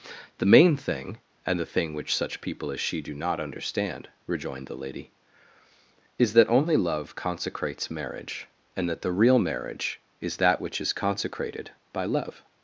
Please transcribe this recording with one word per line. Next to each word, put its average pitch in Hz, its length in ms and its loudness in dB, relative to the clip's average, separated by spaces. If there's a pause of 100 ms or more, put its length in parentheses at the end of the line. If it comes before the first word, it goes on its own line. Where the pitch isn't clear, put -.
(380)
"The 95 80 2
main 143 300 10
thing, 82 420 -4 (260)
and 90 140 0
the 80 60 -2
thing 82 280 -2
which 76 220 -4
such - 240 -4
people 76 320 -6
as 69 80 -4
she 80 220 -4
do 73 100 -8
not 80 260 -2
understand," 78 720 -6 (180)
rejoined 73 400 -6
the 62 100 -8
lady, 67 340 -10 (1080)
"is 110 140 2
that 113 160 8
only 147 300 2
love 78 380 -2
consecrates - 760 -6
marriage, 65 580 -8 (300)
and 92 100 0
that 82 140 -4
the 92 100 0
real 117 260 6
marriage 62 600 -2 (220)
is 87 160 -6
that 90 240 4
which - 180 -6
is - 140 -4
consecrated - 800 -4 (200)
by 92 140 -4
love." 120 360 -4 (220)